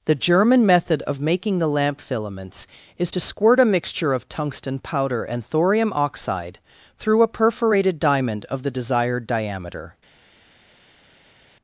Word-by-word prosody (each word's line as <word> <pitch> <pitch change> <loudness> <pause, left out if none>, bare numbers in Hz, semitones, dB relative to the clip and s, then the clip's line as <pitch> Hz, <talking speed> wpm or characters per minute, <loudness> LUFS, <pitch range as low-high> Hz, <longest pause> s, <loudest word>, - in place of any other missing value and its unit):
The 155 - +3
German 205 - +4
method 175 -5 +3
of 140 - -5
making 180 +6 -1
the 165 - +1
lamp 145 -1 -1
filaments 100 -7 -8 0.3
is 175 0 -3
to 180 - -3
squirt 225 +8 +3
a 255 - +8
mixture 175 -6 0
of 130 - -3
tungsten 140 -3 -6
powder 135 -4 -3
and 120 -1 -6
thorium 195 +7 +1
oxide 95 -11 -4 0.4
through 220 +1 +3
a 230 - +6
perforated 220 -5 +1
diamond 135 -8 0
of 135 0 -6
the 140 - -3
desired 125 -1 -2
diameter. 105 -7 -6
145 Hz, 140 wpm, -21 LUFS, 125-190 Hz, 0.4 s, a